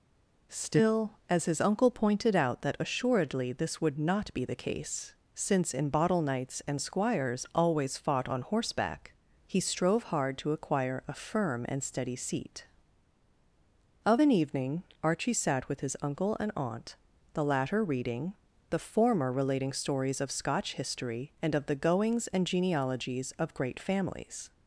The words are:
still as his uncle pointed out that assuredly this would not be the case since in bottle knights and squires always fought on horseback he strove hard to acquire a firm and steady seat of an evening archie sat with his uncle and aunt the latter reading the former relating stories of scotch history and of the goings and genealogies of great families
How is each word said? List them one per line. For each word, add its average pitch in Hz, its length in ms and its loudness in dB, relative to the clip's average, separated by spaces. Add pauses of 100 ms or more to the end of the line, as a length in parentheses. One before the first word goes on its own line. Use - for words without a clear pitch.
(520)
still 220 600 2 (180)
as 175 140 2
his 165 160 0
uncle 214 320 4
pointed 208 420 2
out 135 280 2
that 143 180 0
assuredly 139 720 0
this 160 280 -4
would 151 200 0
not 185 340 0
be 127 100 -2
the 123 120 -4
case - 580 -8 (180)
since - 400 2
in 147 180 0
bottle 170 320 2
knights 131 440 -2
and 143 160 -2
squires 165 720 -2
always 160 420 2
fought 135 320 0
on 131 140 -2
horseback - 720 -4 (320)
he 190 140 2
strove 196 440 2
hard 135 340 -2
to 151 120 -2
acquire 131 560 -2
a - 80 -8
firm 143 540 -2
and 139 160 -2
steady 127 320 -4
seat - 500 -8 (1400)
of 233 180 6
an 302 120 8
evening 147 540 2 (180)
archie 165 300 0
sat 135 340 0
with 143 140 -4
his 135 200 -4
uncle 185 380 -2
and 214 160 -4
aunt 117 400 -6 (380)
the 156 100 0
latter 143 400 2
reading 127 500 -2 (360)
the 170 100 0
former 202 540 2
relating 135 400 0
stories 135 480 0
of 139 100 -4
scotch - 440 -4
history 123 680 -6
and 156 140 0
of 143 100 0
the 147 100 0
goings 208 520 2
and 185 200 0
genealogies 131 840 0
of - 220 -4
great - 280 -4
families - 680 -4 (160)